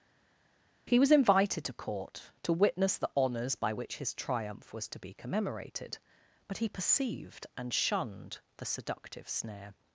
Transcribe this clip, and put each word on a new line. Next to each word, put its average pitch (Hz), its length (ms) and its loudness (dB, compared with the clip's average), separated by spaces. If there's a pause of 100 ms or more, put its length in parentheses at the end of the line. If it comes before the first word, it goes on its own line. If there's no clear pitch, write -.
(880)
He 240 100 6
was 269 140 8
invited 202 520 6
to 127 100 -6
court, - 560 -6 (120)
to 170 100 2
witness 190 440 4
the - 180 -2
honours 127 400 2
by 110 200 0
which 113 240 -6
his - 180 -6
triumph 110 580 -4
was 113 180 -6
to - 100 -10
be 92 140 -10
commemorated; 135 840 -6 (480)
but - 120 -8
he 226 100 -2
perceived - 800 -2 (100)
and 123 160 -4
shunned 101 640 -2 (200)
the 110 80 -8
seductive - 600 -8
snare. 101 460 -8 (200)